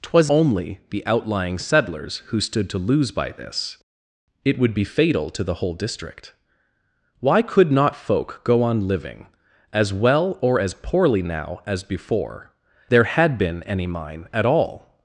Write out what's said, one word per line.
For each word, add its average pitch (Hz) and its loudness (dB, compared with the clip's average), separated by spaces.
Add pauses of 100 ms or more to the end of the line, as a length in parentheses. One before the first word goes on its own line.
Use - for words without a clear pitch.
'Twas 160 4
only 107 2 (100)
the 104 -6
outlying 101 -2
settlers 92 -2
who 107 -2
stood 104 -2
to 98 -4
lose 123 0
by 67 -4
this, - -10 (640)
it 135 0
would 120 2
be 101 0
fatal 120 0
to 98 -8
the 87 -2
whole 87 -4
district. - -10 (880)
Why 160 2
could 190 4
not 139 2
folk - -4
go 120 4
on 117 0
living 73 -6 (460)
as 104 2
well 135 2
or 123 2
as 98 -2
poorly 143 2
now 80 -6
as 95 -4
before 85 -6 (360)
there 120 6
had 160 2
been 85 -2
any 95 -2
mine 82 -10
at 110 0
all? 127 0 (140)